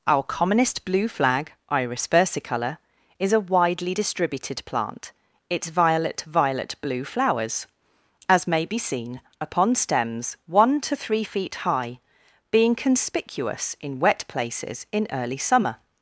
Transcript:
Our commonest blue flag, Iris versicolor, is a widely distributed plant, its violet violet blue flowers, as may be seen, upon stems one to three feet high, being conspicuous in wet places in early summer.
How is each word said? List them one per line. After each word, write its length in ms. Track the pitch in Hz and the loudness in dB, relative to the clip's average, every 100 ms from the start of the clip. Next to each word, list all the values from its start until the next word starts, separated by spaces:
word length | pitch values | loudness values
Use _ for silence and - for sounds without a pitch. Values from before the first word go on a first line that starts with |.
| - | 2
Our 160 | 143 | 0
commonest 600 | - - 180 214 254 - | 0 -2 2 4 2 0
blue 240 | - 190 220 | -2 0 0
flag, 440 | - 131 127 - _ _ | 2 2 2 -4 _ _
Iris 380 | 143 123 123 - | -2 -2 -6 2
versicolor, 720 | 170 185 - - 120 120 156 _ _ _ _ | 4 4 -2 -4 -4 -4 -6 _ _ _ _
is 140 | 190 | 0
a 60 | 220 | 0
widely 540 | 180 180 175 175 180 | 4 4 4 2 -2
distributed 720 | 185 208 - 165 139 - 131 | -2 -4 0 -2 -2 -6 -10
plant, 480 | - 127 107 - - _ _ _ _ | -4 -4 -4 -8 -18 _ _ _ _
its 200 | 170 170 | -6 -2
violet 520 | 160 165 160 165 - 156 | 2 4 4 0 -4 0
violet 500 | 160 139 135 - - | 2 2 0 -6 -6
blue 240 | 143 127 | -4 -4
flowers, 640 | 139 233 262 123 113 - - _ _ _ _ _ - | -4 -2 0 0 -2 -6 -12 _ _ _ _ _ 2
as 160 | 185 - | 2 4
may 180 | 165 | -2
be 140 | 165 233 | -2 -6
seen, 420 | - 127 117 123 _ _ | -4 -6 -6 -10 _ _
upon 340 | 151 - 202 | -4 2 2
stems 600 | 247 - 139 117 113 120 - - | 2 2 0 0 -4 -8 -12 0
one 340 | 180 240 285 | 4 4 2
to 140 | - 285 | -2 -6
three 280 | - 220 | -2 -2
feet 420 | 208 202 185 - 190 | -2 -4 -4 -4 -2
high, 320 | 135 120 123 _ _ _ _ _ | -2 -2 -10 _ _ _ _ _
being 240 | 220 226 233 | 4 4 2
conspicuous 1000 | 269 254 - 339 - - 117 - - - | 2 2 0 -6 -6 -4 -4 -4 -8 -8
in 180 | 147 131 | -10 2
wet 260 | 175 - - | 2 2 -4
places 580 | 135 117 - - - - | -4 -4 -6 -10 -10 -4
in 160 | 214 220 | -4 -2
early 280 | 135 120 135 | -4 -4 -4
summer. 400 | - 254 156 113 _ _ | 2 2 2 -4 _ _